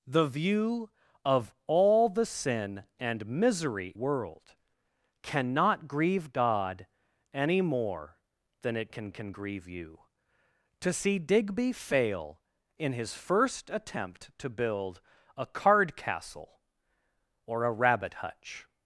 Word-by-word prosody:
The 160 Hz, +5 st, +4 dB
view 210 Hz, -, 0 dB, 0.3 s
of 130 Hz, -6 st, +2 dB
all 205 Hz, +8 st, +7 dB
the 230 Hz, +1 st, +1 dB
sin 105 Hz, -, -3 dB
and 115 Hz, -3 st, -3 dB
misery 140 Hz, -, 0 dB
world 130 Hz, +5 st, -5 dB, 0.7 s
cannot 155 Hz, +7 st, +2 dB
grieve 155 Hz, +2 st, 0 dB
God 100 Hz, -7 st, 0 dB, 0.5 s
any 160 Hz, +7 st, +2 dB
more 100 Hz, -, -3 dB, 0.4 s
than 120 Hz, -2 st, -2 dB
it 110 Hz, -1 st, -5 dB
can 105 Hz, -3 st, -9 dB
can 105 Hz, -4 st, -10 dB
grieve 100 Hz, -2 st, -9 dB
you 85 Hz, -2 st, -13 dB, 0.8 s
to 180 Hz, -, +1 dB
see 200 Hz, +2 st, +1 dB
Digby 210 Hz, +7 st, +2 dB
fail 100 Hz, -, -1 dB, 0.4 s
in 145 Hz, -4 st, -2 dB
his 115 Hz, -2 st, -5 dB
first 215 Hz, +8 st, +1 dB
attempt 110 Hz, -, -7 dB
to 140 Hz, -, -6 dB
build 100 Hz, -6 st, -3 dB, 0.4 s
a -, -, -4 dB
card 200 Hz, -5 st, +5 dB
castle -, -, -8 dB, 0.8 s
or 115 Hz, +1 st, -3 dB
a 120 Hz, -, +3 dB
rabbit 120 Hz, -3 st, +3 dB
hutch. -, -, -11 dB
130 Hz, 120 wpm, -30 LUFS, -, 0.8 s, all